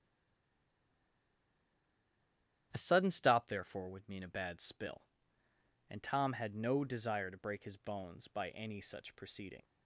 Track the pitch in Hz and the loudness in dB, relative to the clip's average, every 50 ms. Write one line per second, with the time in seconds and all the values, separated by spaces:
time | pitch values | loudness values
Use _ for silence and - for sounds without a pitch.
0 | _ _ _ _ _ _ _ _ _ _ _ _ _ _ _ _ _ _ _ _ | _ _ _ _ _ _ _ _ _ _ _ _ _ _ _ _ _ _ _ _
1 | _ _ _ _ _ _ _ _ _ _ _ _ _ _ _ _ _ _ _ _ | _ _ _ _ _ _ _ _ _ _ _ _ _ _ _ _ _ _ _ _
2 | _ _ _ _ _ _ _ _ _ _ _ _ _ _ - - - - 170 185 | _ _ _ _ _ _ _ _ _ _ _ _ _ _ -4 -2 4 6 6 8
3 | 185 190 - - - 131 120 117 - - 104 98 90 - - 98 92 92 95 98 | 8 6 2 6 6 8 8 8 6 2 -4 -4 -4 -4 -6 -6 -6 -6 -8 -10
4 | 98 - 98 95 92 90 - 95 92 87 87 85 - - - _ 110 - - - | -10 -8 -8 -8 -8 -6 -4 -4 -4 -4 -4 -6 -6 -8 -6 _ -6 -6 -6 -10
5 | - _ _ _ _ _ _ _ _ _ _ _ _ _ _ _ _ _ - 107 | -16 _ _ _ _ _ _ _ _ _ _ _ _ _ _ _ _ _ -10 -8
6 | - - - 139 139 135 123 110 117 107 101 107 110 120 131 143 143 127 123 117 | -2 0 2 4 4 4 2 0 -2 -4 -2 0 2 4 4 4 2 0 -2 -2
7 | 107 117 107 104 95 92 92 95 - 107 104 101 - 104 98 - _ 110 104 98 | 0 0 0 0 0 -4 -6 -6 -4 -4 -4 -4 -6 -10 -12 -8 _ -4 -4 -4
8 | 95 87 85 104 - - _ 104 95 87 - - 110 110 104 101 95 - - - | -4 -8 -10 -12 -14 -6 _ -4 -4 -4 -4 -6 -8 -6 -6 -4 -6 -6 -6 -6
9 | - - - - 98 - - - 104 92 - - _ _ _ _ _ | -12 -14 -14 -12 -12 -10 -10 -10 -10 -10 -12 -14 _ _ _ _ _